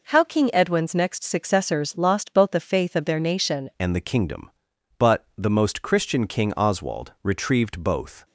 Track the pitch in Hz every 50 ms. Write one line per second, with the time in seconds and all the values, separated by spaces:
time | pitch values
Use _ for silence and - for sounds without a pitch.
0 | _ - 294 311 339 - - 311 285 240 - 180 185 180 175 165 160 165 - 175
1 | 175 185 - - - - - 170 - - 208 190 185 - 170 151 147 - - 170
2 | 175 180 196 208 - - _ 190 196 196 - 175 - - - 190 180 175 - 170
3 | 147 170 160 156 160 165 175 190 - - 156 139 135 131 _ _ 92 90 87 87
4 | - - - 123 95 76 - 50 - - _ _ _ _ _ _ _ _ _ _
5 | 123 117 110 - _ _ _ - 95 107 104 107 107 101 - - - - 202 208
6 | - - - 131 113 98 - - 107 104 - - 104 107 98 87 80 65 53 55
7 | 60 - _ _ _ 98 95 - - - 135 123 117 104 - 90 80 95 82 67
8 | - - - - - _